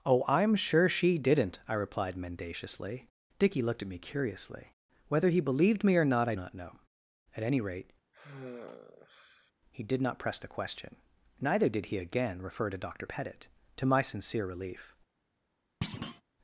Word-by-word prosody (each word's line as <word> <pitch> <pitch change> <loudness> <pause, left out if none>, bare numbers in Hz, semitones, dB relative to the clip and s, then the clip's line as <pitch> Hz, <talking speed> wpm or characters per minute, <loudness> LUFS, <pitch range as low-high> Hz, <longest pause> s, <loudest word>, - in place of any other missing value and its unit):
"Oh, 130 -2 +5
I'm 210 +4 +5
sure 185 -3 +5
she 175 0 +3
didn't," 130 - +3
I - - -3
replied 100 -3 -3
mendaciously. 90 +7 -8 0.3
Dicky 200 -9 +3
looked 115 -3 -2
at - - -8
me 90 -2 -10
curiously. 110 - -6 0.4
Whether 155 +5 +4
he 175 +1 +4
believed 180 - +3
me 195 -3 +6
or 165 -2 +6
not 120 -3 +3
I 115 - +1
not 90 -2 -8
know. 90 -3 -14 0.6
At 110 - -5
any 135 +3 +2
rate, 95 -4 -7 1.8
he - - -10
did 130 +4 -1
not 125 -2 -1
press - - -2
the - - -14
question. - - -7 0.4
Neither - - +3
did - - -4
he 105 - -4
again 95 +1 -3
refer 105 +3 -4
to 95 - -6
Doctor - - -9
Pettit, - - -9 0.3
to 130 - -4
my 130 0 +6
sincere 110 -4 -1
relief. 90 0 -10
120 Hz, 155 wpm, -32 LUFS, 95-145 Hz, 1.8 s, me